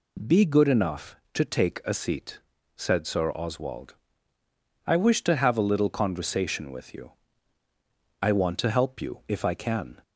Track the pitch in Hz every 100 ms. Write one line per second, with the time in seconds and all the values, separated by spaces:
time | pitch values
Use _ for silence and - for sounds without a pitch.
0 | _ - 110 180 185 143 147 123 95 73
1 | - - _ - 143 - 90 - - 104
2 | - 73 - - _ _ _ - - 90
3 | 78 - 80 - 85 76 73 62 67 _
4 | _ _ _ _ _ _ _ _ - 170
5 | 220 220 - 147 131 113 101 101 101 -
6 | 101 90 85 98 92 - 71 65 - -
7 | 60 _ _ _ _ _ _ _ _ _
8 | _ _ 101 101 90 87 113 120 131 -
9 | 65 - - 104 95 87 - 113 67 65
10 | _